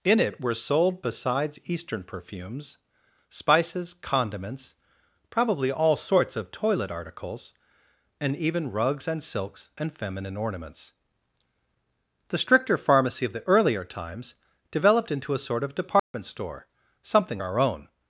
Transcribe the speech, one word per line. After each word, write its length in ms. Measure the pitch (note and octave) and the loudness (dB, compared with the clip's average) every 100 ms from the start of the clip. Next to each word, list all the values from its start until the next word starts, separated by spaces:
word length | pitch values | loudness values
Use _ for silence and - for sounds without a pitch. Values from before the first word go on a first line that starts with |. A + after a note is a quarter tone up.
In 160 | F#3 A3 | 4 4
it 220 | A#2+ - | 4 0
were 140 | B2 | -2
sold, 460 | A2+ - D3 F3+ F3+ | -2 2 2 2 0
besides 580 | B2 - B2+ C3 D3+ C#3+ - | -4 -2 0 0 -2 -6 -6
Eastern 340 | - - G#2+ | -6 -4 -8
perfumes, 760 | F2 F#2 - F#2+ F2+ C3 C#3+ - _ _ _ _ _ | -6 -12 -10 -10 -8 -8 -8 -12 _ _ _ _ _
spices, 640 | - - D#3 E3+ F3+ F3 | -4 4 4 4 -4 -8
condiments, 800 | - - C3+ A2+ G2 F#2+ C3+ - _ _ _ _ _ _ | -10 0 0 0 -4 -8 -10 -12 _ _ _ _ _ _
probably 420 | - A#3+ D#3+ C3 | 0 0 0 0
all 240 | C3+ D#3+ | 2 2
sorts 400 | D3 - F#3+ B2+ | 2 4 4 4
of 160 | B2 F#2 | -2 -8
toilet 380 | - A3 F3 G2 | -2 0 0 0
articles, 640 | E2+ E2 - F#2 A#2 - _ _ _ _ _ _ _ | -4 -8 -8 -8 -8 -10 _ _ _ _ _ _ _
and 160 | C#3+ | -4
even 360 | D3+ D#3+ E3+ C#3+ | -2 -2 -2 -4
rugs 360 | G2+ A#2+ C#3+ - | 0 0 -2 -4
and 160 | D#3+ | -6
silks 460 | - G#2+ G2 - - - | -4 -4 -4 -8 -16 -6
and 180 | D#3+ | -6
feminine 420 | - G2+ F#2+ F#2+ G2 | -4 -8 -6 -6 -4
ornaments. 560 | A2 F#2+ D#2+ - - _ _ _ _ _ _ _ _ _ _ _ _ _ _ | -4 -6 -10 -12 -14 _ _ _ _ _ _ _ _ _ _ _ _ _ _
The 80 | E3+ | -4
stricter 400 | - B3+ - F3 | 4 4 4 0
pharmacy 480 | - C#3 C3 - | 6 6 6 0
of 80 | A#2+ | -4
the 120 | A2 - | -4 4
earlier 380 | G3+ F#3 G#2 | 4 4 0
times 500 | F2 - E2+ F#2+ B2 - _ _ _ | -4 -8 -8 -10 -12 -16 _ _ _
developed 400 | D#3 F#3+ A3+ A3+ | 2 4 4 2
into 220 | C#3+ - | -6 -2
a 60 | C3+ | -4
sort 240 | - A#2 | -2 -2
of 120 | C3+ | -2
department 500 | - - G3 _ A#2 | -4 2 2 _ -10
store, 420 | - - F#2 C#2 - _ _ _ | -8 -8 -8 -8 -16 _ _ _
something 380 | - - F3 G2+ | 2 2 2 -6
our 180 | F#2 G#2 | -2 2
own. 320 | C3+ D#2+ C#2+ _ | 2 0 -12 _